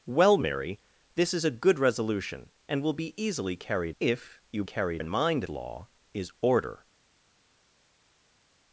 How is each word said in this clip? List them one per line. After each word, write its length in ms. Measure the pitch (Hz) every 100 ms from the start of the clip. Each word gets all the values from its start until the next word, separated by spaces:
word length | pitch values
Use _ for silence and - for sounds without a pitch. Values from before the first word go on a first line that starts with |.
| -
"Well, 320 | 131 190 196
Mary, 400 | 82 67 73 101 _ _ _
this 180 | - 175
is 140 | 175
a 60 | 156
good 260 | 120 185 156
resolution 720 | 131 117 110 104 - 67 - _ -
and 140 | 139
will 120 | 151
be 200 | 147 165 -
easily 380 | 214 151 95
carried 400 | 90 - 101 85 -
if 400 | 147 82 - - _
you 140 | 104
carried 400 | 98 - 92 82
in 100 | 80
mind 360 | 104 165 156 90
law 420 | 69 62 60 - _ _
is 200 | 104 90 _
order.'" 420 | 120 123 62 50 _ _ _ _ _ _ _ _ _ _ _ _ _ _ _ _ _ _ _